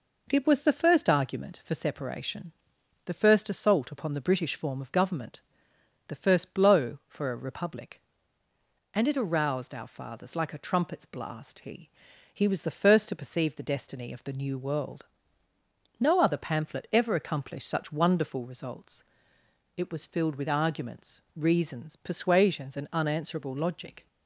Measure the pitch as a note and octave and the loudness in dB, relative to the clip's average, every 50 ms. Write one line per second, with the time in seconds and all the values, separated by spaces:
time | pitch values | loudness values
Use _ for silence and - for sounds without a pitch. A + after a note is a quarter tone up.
0 | _ _ _ _ _ - - C#4 C4 D#4 D4 - - D#4 - - - E4 F4 D4+ | _ _ _ _ _ -2 -2 2 4 4 4 4 4 0 0 4 4 6 6 6
1 | - - D3+ C#3+ C3+ - - - - - - - _ - D#3 - - D3+ - - | 6 4 4 4 2 -2 -4 -8 -8 -10 -14 -18 _ -6 -6 -2 -2 -4 -4 -4
2 | D3 A#2+ B2+ - C3 - - - - E3 _ _ _ _ _ _ _ _ _ _ | -8 -8 -8 -6 -8 -8 -10 -10 -14 -14 _ _ _ _ _ _ _ _ _ _
3 | _ - E3+ - - G#3+ G#3+ G3+ - - G3 - - G#3+ G3+ D3+ B2 - C3+ - | _ -8 -2 4 6 6 6 6 4 -4 -8 0 4 4 4 4 2 -4 -10 -6
4 | - D3+ C#3+ C#3+ B2+ F3 F#3+ - F3 C#3 - - - C#3+ C3 C3+ C3+ - - F3+ | -6 -4 -4 -2 2 2 2 2 0 -4 -4 -4 -4 -4 -4 -6 -8 -2 2 2
5 | F#3+ F#3 F3+ C3+ A2+ - - - _ _ _ _ _ _ _ _ _ _ _ _ | 2 2 -2 -8 -8 -10 -14 -20 _ _ _ _ _ _ _ _ _ _ _ _
6 | _ - D3+ - - G3 F#3 E3+ - _ _ G3 F#3+ G3+ G3+ D#3+ B2+ A#2+ D3+ - | _ -14 -14 -2 4 4 4 4 2 _ _ 4 6 8 8 6 4 -2 -8 -12
7 | _ _ - - D3 C3 A#2+ A#2+ B2+ C3 - - F3 E3 - - - _ - _ | _ _ -10 -6 -6 -6 -4 -6 -8 -10 -6 -6 -8 -6 -6 -10 -14 _ -20 _
8 | _ _ _ _ _ _ _ _ _ _ _ _ _ _ _ _ _ _ - G#3 | _ _ _ _ _ _ _ _ _ _ _ _ _ _ _ _ _ _ -2 0
9 | A#3 C#4+ D4 C#4+ A3+ E3+ E3 D#3+ D3+ D3 C3 B2+ B2 - - A#2+ A2+ - - - | 0 2 0 0 0 0 0 0 2 0 -2 -4 -6 -8 -10 -12 -12 -12 -12 -12
10 | B2+ A#2+ A#2 - - B2 - E3 D#3+ - - C#3+ - - - F3+ E3+ - - - | -10 -10 -10 -12 -14 -8 -4 -4 -4 -4 -6 -12 -6 -2 0 0 0 -2 -6 -14
11 | - _ - B2+ A#2 - A#2 A2+ C3+ - - - - - - - - _ _ _ | -14 _ -10 -10 -8 -8 -10 -12 -14 -16 -16 -14 -12 -12 -14 -14 -16 _ _ _
12 | - - - - _ _ _ - G3+ G#3 F#3+ E3+ - D#3+ - - - G3+ G#3+ G#3+ | -20 -20 -20 -20 _ _ _ 0 0 0 0 -2 -4 -8 -8 4 6 8 8 8
13 | - - - - C#3+ - - E3+ D#3+ D#3 - - B2+ - C#3 C#3 - - - B2 | 4 -2 -8 -8 -10 -6 -2 0 0 0 -2 -4 -4 -4 -4 -4 -4 -10 -10 -10
14 | B2 B2 B2+ B2 _ C#3 C3+ C3+ C#3 C#3 C3+ C3 C3 C#3 D3 D3+ C3+ - B2+ C#3 | -8 -10 -10 -10 _ -8 -6 -4 -4 -4 -6 -4 -4 -4 -2 -2 -4 -6 -10 -16
15 | - _ _ _ _ _ _ _ _ _ _ _ _ _ _ _ _ _ _ _ | -18 _ _ _ _ _ _ _ _ _ _ _ _ _ _ _ _ _ _ _
16 | A#3+ D4 F4 F#4+ D#4 - D3 C#3 - - D#3+ D#3 D#3 - - C3 - _ - A3+ | 0 2 4 4 4 2 0 -4 -4 -2 -2 -2 -2 -4 -6 -10 -6 _ 0 0
17 | A#3 A#3 G3+ D3+ - - E3 C#3+ C#3 - C#3+ C#3 - - - - - - D3+ D3 | 2 2 -2 -2 -2 -2 -4 -4 -4 -6 -10 -10 -6 -4 -4 -4 -4 -6 0 2
18 | E3 F3 F#3 E3 D#3 - - C3 A#2+ B2 B2+ - - B2+ A#2+ - - - - - | 4 4 4 2 0 -2 -4 -8 -8 -8 -12 -10 -10 -10 -12 -12 -16 -20 -20 -20
19 | _ _ _ _ _ _ _ _ _ _ _ _ _ _ _ - F3 - E3+ D#3 | _ _ _ _ _ _ _ _ _ _ _ _ _ _ _ -8 -6 -6 -6 -10
20 | - - - F3 E3 D#3+ D3 C3 C#3+ D3+ D3 D3 D#3+ E3 D3+ - C3 A#2 A#2+ - | -10 -4 -2 0 0 0 0 -2 -2 0 0 2 2 0 0 -2 -8 -8 -10 -14
21 | - - - - _ _ _ D#3+ D3 E3 E3+ E3+ E3 - C#3 A#2+ A#2+ D#3 - _ | -18 -20 -20 -20 _ _ _ 0 2 4 4 4 2 -2 -6 -12 -12 -14 -20 _
22 | _ - F3 - - F#3 F3 F#3 G3+ G3 - - C3+ C3+ - C#3+ C#3+ - - E3 | _ -8 -8 -4 2 4 6 6 6 4 2 -2 -10 -8 -8 -8 -8 -4 -2 0
23 | D#3 D3+ D3+ E3 D3 - - D3+ C3+ C#3 C3 C#3 D#3+ F3 E3 - - - - - | 0 0 0 -2 -4 -6 -8 -6 -6 -6 -4 -2 -2 -4 -4 -6 -14 -16 -16 -20
24 | _ _ _ _ _ | _ _ _ _ _